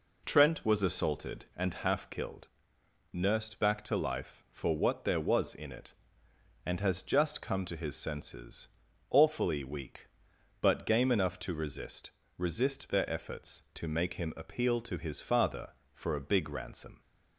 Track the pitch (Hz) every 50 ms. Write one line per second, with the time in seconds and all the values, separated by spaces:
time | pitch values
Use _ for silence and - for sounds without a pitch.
0 | _ _ _ _ - - - 151 143 160 165 - - 107 107 95 98 87 - -
1 | 90 78 73 - - 67 55 57 - _ _ - 92 92 - - - 95 98 92
2 | - - - - 69 53 - - - _ _ _ _ _ _ _ _ _ _ _
3 | _ _ - 87 90 98 110 110 - - - _ 110 104 104 - - - 117 98
4 | 78 67 64 65 67 - - - _ _ _ - - 85 80 76 92 120 131 -
5 | - 101 90 82 78 92 117 113 85 78 - - 76 69 64 53 - - - _
6 | _ _ _ _ _ _ _ _ _ - _ _ _ 90 90 87 101 98 90 -
7 | - - 135 139 156 151 - - - - 95 95 92 - 85 76 82 76 67 -
8 | - 82 73 73 - - - 60 58 58 - - - - _ _ _ _ _ _
9 | _ _ - 135 156 151 - - 107 87 80 73 67 65 73 71 67 - _ -
10 | - _ _ _ _ _ _ _ _ _ _ _ - 98 90 - - - 110 117
11 | 127 131 123 104 95 90 - - - - 82 76 80 73 69 71 62 60 - -
12 | - - _ _ _ _ _ - 90 87 80 104 127 139 135 - - - 98 98
13 | 87 - 80 80 - - - - - - - - _ _ _ - - 80 78 80
14 | 90 90 - - 85 80 - - - - - - 120 123 120 117 113 - 98 82
15 | 85 80 73 - - - 120 120 107 82 71 62 53 - - _ _ _ _ -
16 | - 85 78 71 69 - 101 95 80 - 71 65 58 58 57 - - 57 52 -
17 | _ _ _ _ _ _ _